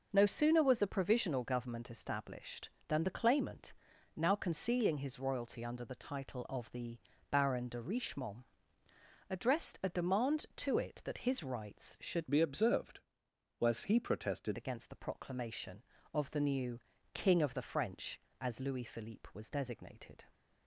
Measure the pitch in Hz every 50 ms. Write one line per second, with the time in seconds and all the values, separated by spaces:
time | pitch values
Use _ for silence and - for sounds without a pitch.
0 | _ _ - 196 208 202 - - 294 311 330 330 294 269 254 - - 190 - 202
1 | 175 180 220 233 - 185 147 127 120 - 131 123 120 123 117 117 117 - 117 -
2 | - - 110 107 - - - - - - - - - - _ _ - - 151 156
3 | 160 175 - - - 226 277 302 190 101 98 - - - - - _ _ - _
4 | _ _ _ - 160 170 202 - - 180 160 - - - 240 254 233 180 151 143
5 | 135 135 - - 131 135 135 123 117 - - 120 117 120 123 120 123 - 127 _
6 | - - 147 139 135 - - 127 120 - 135 127 117 - - 123 120 117 117 -
7 | _ _ _ _ _ _ - 143 139 139 127 123 123 120 120 120 113 120 220 247
8 | - - - 143 131 107 98 120 127 _ _ _ _ _ _ _ _ _ _ -
9 | - - - - _ _ 190 185 - - 285 339 - - - - - 180 - 180
10 | 170 180 190 208 247 277 311 302 - - _ - - 277 254 156 98 95 - -
11 | - - - - - 247 269 - 160 131 127 113 107 104 - - - - - _
12 | - - - 175 160 - 139 151 165 147 139 - 214 240 180 101 - - - -
13 | _ _ _ _ _ _ _ _ _ _ _ _ 120 117 113 - - - 214 240
14 | - - 110 - - 104 92 - - 110 101 120 _ 131 123 117 - - - _
15 | - - - _ - - 127 127 123 113 - - - - 92 107 _ _ _ -
16 | _ _ - 151 143 - - 151 147 143 139 135 127 123 120 - _ _ _ _
17 | _ _ _ - - 202 180 175 156 135 - 135 - - - 156 123 95 - -
18 | - - - - _ _ _ _ 127 127 117 - 131 135 135 127 120 - - 117
19 | 107 113 110 - - - - 107 110 - - 143 139 - 117 - - - - -
20 | - - - - - - _ _ _ _ _ _ _